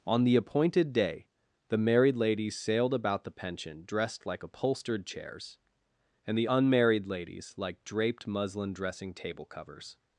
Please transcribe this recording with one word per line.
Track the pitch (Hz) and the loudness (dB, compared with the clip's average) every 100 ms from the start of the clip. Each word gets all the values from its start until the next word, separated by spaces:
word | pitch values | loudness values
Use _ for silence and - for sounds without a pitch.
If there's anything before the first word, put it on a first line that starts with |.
On | - 117 | 2 4
the | 123 | 6
appointed | 120 - 143 165 180 151 | 4 4 2 4 4 2
day | 120 92 90 - _ _ _ _ | 2 2 -2 -14 _ _ _ _
the | 110 | 0
married | 110 117 135 123 | 4 6 6 4
ladies | 110 107 107 - | 0 2 -2 -4
sailed | - 110 127 | 0 2 2
about | 131 107 101 | 0 0 -2
the | - | -6
pension | - 92 87 82 78 | -10 -8 -8 -10 -14
dressed | 90 107 113 - | -4 -2 -2 -4
like | 98 90 | -6 -6
upholstered | - - 135 131 - 110 | -8 -4 -2 -2 -4 -6
chairs, | 90 - 78 - - - _ _ _ _ _ _ | -6 -12 -12 -14 -16 -20 _ _ _ _ _ _
and | - 113 | -4 0
the | |
unmarried | 117 131 135 127 117 110 | 2 4 4 6 6 4
ladies | 98 92 87 92 - - | 0 -8 -8 -12 -14 -8
like | 92 90 | -8 -8
draped | - 104 113 120 | -6 -2 -2 -2
muslin | - 101 101 101 98 | -6 -4 -4 -4 -8
dressing | 92 95 - 95 | -6 -8 -6 -14
table | 87 90 82 | -10 -12 -10
covers. | - - 73 73 - - _ | -14 -16 -16 -18 -18 -20 _